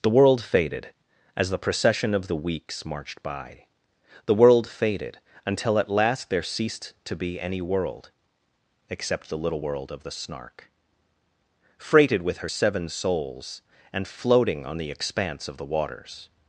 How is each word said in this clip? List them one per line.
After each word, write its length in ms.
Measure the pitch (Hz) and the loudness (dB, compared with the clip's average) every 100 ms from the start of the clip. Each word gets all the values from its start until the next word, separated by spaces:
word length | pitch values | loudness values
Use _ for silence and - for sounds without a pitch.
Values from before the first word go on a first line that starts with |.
The 60 | 110 | 6
world 320 | 120 139 127 | 6 6 6
faded 480 | - 92 78 65 - _ _ _ _ - | 2 0 0 -6 -12 _ _ _ _ -4
as 140 | 92 | -2
the 80 | 92 | 0
procession 560 | - - 117 110 113 | -2 2 2 2 0
of 120 | 101 90 | -2 -2
the 80 | |
weeks 500 | 80 85 80 - - | -4 -2 -4 -8 -12
marched 360 | 80 73 73 - | -8 -10 -10 -12
by. 440 | 73 71 64 - _ _ _ _ _ - | -10 -10 -12 -18 _ _ _ _ _ -12
The 80 | - | 0
world 340 | 104 120 120 107 | 8 8 8 4
faded 520 | - 110 98 62 - _ - | -4 -2 -2 -8 -12 _ -8
until 320 | - 101 120 107 | -4 -2 2 0
at 140 | - | 2
last 400 | 101 110 127 - | 2 2 0 -2
there 120 | 90 | -4
ceased 500 | - - 110 - - _ | -2 -6 -6 -6 -16 _
to 100 | - | -10
be 240 | 87 90 87 | -6 -6 -6
any 220 | 90 95 | -6 -6
world 480 | 87 95 82 57 - _ _ _ _ _ _ _ _ | -2 -2 -2 -6 -18 _ _ _ _ _ _ _ _
except 400 | - - 82 - | -10 -4 -4 -4
the 80 | 80 | -4
little 240 | 82 78 | -4 -4
world 320 | 73 71 67 | -4 -6 -8
of 120 | 73 | -12
the 80 | 80 | -12
Snark, 600 | - - 69 60 - - _ _ _ _ _ _ _ _ _ _ _ | -12 -12 -12 -14 -20 -20 _ _ _ _ _ _ _ _ _ _ _
freighted 440 | - 156 143 101 | 4 6 6 2
with 160 | 87 85 | 0 -4
her 120 | 82 | -8
seven 440 | - 110 98 82 | 0 0 0 -6
souls 720 | - 98 87 69 64 - - _ _ _ | -4 -2 0 -2 -10 -14 -16 _ _ _
and 160 | 95 95 | -8 -8
floating 600 | - 123 123 110 78 67 | -6 4 4 4 -2 -6
on 100 | 80 | -6
the 140 | 76 | -6
expanse 580 | 71 - - 92 71 - | -6 -4 -4 -4 -6 -12
of 100 | 67 | -12
the 80 | |
waters. 640 | 80 78 71 - - - - _ | -4 -2 -2 -8 -16 -20 -20 _